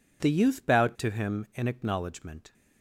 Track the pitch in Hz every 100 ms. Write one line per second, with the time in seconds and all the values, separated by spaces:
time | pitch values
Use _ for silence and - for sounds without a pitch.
0 | _ _ 151 156 254 262 - 120 120 -
1 | 117 107 101 104 107 - 120 127 110 95
2 | 87 82 87 80 - _ _ _